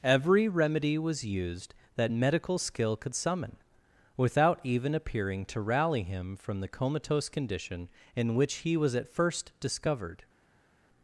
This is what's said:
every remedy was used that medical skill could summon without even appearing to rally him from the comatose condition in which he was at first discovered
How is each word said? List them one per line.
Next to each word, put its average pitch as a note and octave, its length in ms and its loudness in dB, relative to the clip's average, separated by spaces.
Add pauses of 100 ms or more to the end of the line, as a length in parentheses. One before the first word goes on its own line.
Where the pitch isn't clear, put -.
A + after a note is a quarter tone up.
every D#3+ 440 6
remedy D#3 500 2
was D#3+ 260 -2
used F#2 520 -4 (200)
that A2+ 140 2
medical C#3 480 2
skill A2 380 -2
could B2+ 180 -8
summon E3+ 440 -4 (600)
without D3 460 4
even B2+ 320 0
appearing G2 520 -4
to - 140 -6
rally C3 400 0
him F#2 360 -6
from G2+ 220 -6
the F#2+ 80 -4
comatose D3 640 -2
condition F2+ 580 -6 (280)
in A#2 200 0
which C#3 300 0
he E3 100 2
was D3 200 2
at A#2+ 180 -4
first - 460 -2
discovered A#2+ 640 -4 (800)